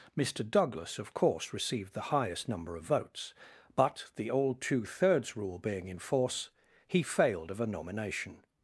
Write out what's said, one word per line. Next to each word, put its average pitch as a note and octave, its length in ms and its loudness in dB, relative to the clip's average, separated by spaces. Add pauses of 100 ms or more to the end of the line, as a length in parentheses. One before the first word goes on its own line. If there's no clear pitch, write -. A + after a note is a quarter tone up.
(140)
Mister - 280 0
Douglas, G#2+ 540 2
of - 160 -10
course, - 400 2
received G2+ 400 -4
the - 160 -8
highest B2 400 0
number E2+ 260 -4
of E2 80 -10
votes; - 520 -2 (400)
but, - 400 2
the A2+ 160 -4
old C3 320 2
two A#2+ 240 0
thirds F3+ 500 2
rule F#2+ 240 -6
being F#2+ 300 -4
in F2+ 100 -10
force, - 520 0 (360)
he F3 160 4
failed F#2+ 480 2
of G2 80 -8
a A#2 60 2
nomination. G2 800 -6 (180)